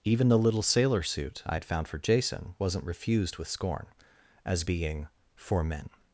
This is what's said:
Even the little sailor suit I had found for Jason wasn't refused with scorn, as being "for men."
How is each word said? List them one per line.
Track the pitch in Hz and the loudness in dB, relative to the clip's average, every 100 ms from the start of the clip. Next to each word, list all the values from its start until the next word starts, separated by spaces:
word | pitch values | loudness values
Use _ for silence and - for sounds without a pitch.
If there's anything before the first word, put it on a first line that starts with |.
Even | 104 117 127 | 2 4 6
the | 113 | 6
little | 113 110 | 6 2
sailor | - 120 135 110 | 2 2 2 0
suit | 80 - 67 - - | -2 -6 -6 -8 -4
I | |
had | 80 | -4
found | - 82 80 | -2 -4 -4
for | 78 | -4
Jason | - 117 - - - - | 2 2 0 -6 -12 -4
wasn't | 98 92 | -2 -2
refused | - 85 - 113 92 - | -6 -6 0 0 0 -6
with | 82 | -10
scorn, | - 92 80 - _ _ _ _ _ - | -6 -4 -4 -10 _ _ _ _ _ -4
as | 90 | -2
being | 82 87 80 78 76 _ _ | 0 -2 -2 -4 -10 _ _
"for | _ - 95 | _ -2 0
men." | 80 76 - _ _ | 0 -4 -10 _ _